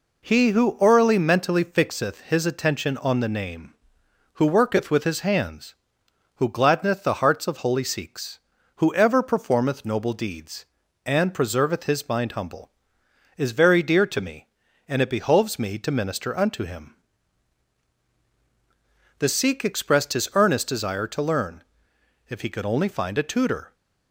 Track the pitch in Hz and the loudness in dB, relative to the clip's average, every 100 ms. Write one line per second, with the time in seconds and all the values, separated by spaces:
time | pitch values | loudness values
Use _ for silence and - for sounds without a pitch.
0 | _ _ - 226 247 202 240 - 202 233 | _ _ 0 2 4 4 2 4 6 6
1 | 226 214 156 180 180 175 175 - 156 - | 6 4 4 2 2 -2 0 0 0 -2
2 | 104 - - 165 165 151 156 143 143 135 | -6 -6 -2 -2 -2 -2 -2 0 -4 -2
3 | 135 123 113 107 92 85 78 _ _ _ | 0 0 0 -2 -6 -10 -16 _ _ _
4 | _ _ _ - 151 190 240 185 - 147 | _ _ _ 0 2 4 4 0 0 0
5 | 165 156 185 196 87 78 - _ _ _ | 0 -4 -2 -2 -2 -10 -20 _ _ _
6 | _ _ _ _ 123 - 135 160 196 190 | _ _ _ _ -4 2 2 2 0 -2
7 | 135 107 135 156 - 151 127 127 127 - | -2 0 0 0 -4 -4 -2 -2 -4 -8
8 | 85 - - - _ _ _ _ 160 170 | -10 -14 -14 -16 _ _ _ _ 0 4
9 | 220 254 254 226 - 120 127 135 110 110 | 2 2 0 -4 0 0 2 -4 -4 -2
10 | 117 113 110 80 78 - - _ _ _ | -2 -4 -8 -8 -14 -18 -18 _ _ _
11 | - 143 180 180 123 123 151 170 - 147 | -2 0 0 -2 0 2 0 0 -2 -4
12 | - 117 120 - 90 76 - _ _ _ | -2 -2 -2 -6 -8 -12 -18 _ _ _
13 | _ _ _ - 131 113 175 175 147 165 | _ _ _ -6 -4 4 6 6 4 2
14 | 202 - 92 78 _ _ _ _ - 135 | 2 -2 -8 -14 _ _ _ _ -6 -2
15 | 131 117 - 165 220 - 104 107 - 135 | 0 -2 2 2 2 -4 -6 -4 -4 -2
16 | 98 - 127 175 208 - 87 87 73 _ | -4 -6 -6 -2 -2 -2 -8 -8 -16 _
17 | _ _ _ _ _ _ _ _ _ _ | _ _ _ _ _ _ _ _ _ _
18 | _ _ _ _ _ _ _ _ _ _ | _ _ _ _ _ _ _ _ _ _
19 | _ _ 143 - 262 269 202 - - 143 | _ _ -2 0 0 0 -4 -6 2 2
20 | - 123 - 196 208 123 - 123 101 95 | 2 -4 -2 2 2 2 -2 -4 -4 -4
21 | 110 - 151 156 92 85 _ _ _ _ | -6 -4 -2 -2 -2 -8 _ _ _ _
22 | _ _ _ 123 113 - 101 120 196 - | _ _ _ -10 -8 -6 -4 -2 -2 -4
23 | 92 107 147 247 254 87 - _ _ _ | -4 -4 -4 -2 -2 -4 -8 _ _ _
24 | _ | _